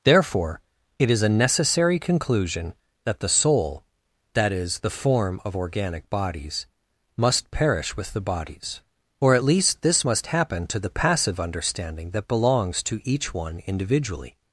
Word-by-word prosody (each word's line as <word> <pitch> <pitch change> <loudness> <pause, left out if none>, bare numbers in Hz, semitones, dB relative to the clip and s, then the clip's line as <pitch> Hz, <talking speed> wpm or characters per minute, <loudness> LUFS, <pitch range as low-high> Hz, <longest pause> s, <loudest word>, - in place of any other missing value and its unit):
Therefore 100 - +4 0.4
it 135 - +3
is 115 -3 +3
a 105 - +4
necessary 165 +9 +4
conclusion 100 - -1 0.3
that - - -3
the - - -3
soul, - - +3 0.5
that 105 -2 +2
is, 90 -1 -3
the 110 - -3
form 110 -10 0
of 105 -2 -7
organic 90 -2 -5
bodies, 85 -10 -5 0.5
must 120 +2 +2
perish 150 -6 0
with 105 -3 -8
the 110 - -4
bodies, 90 -5 -7 0.4
or 130 -1 +7
at 125 +1 +3
least 165 +8 +4
this 160 -1 +4
must 115 -4 0
happen 95 - -1
to - - -3
the - - -5
passive - - +1
understanding 85 0 -5
that 105 0 -5
belongs 120 -5 +1
to 110 -2 -4
each 135 +3 -2
one 85 -1 -7
individually. 95 - -3
105 Hz, 155 wpm, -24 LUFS, 90-130 Hz, 0.5 s, or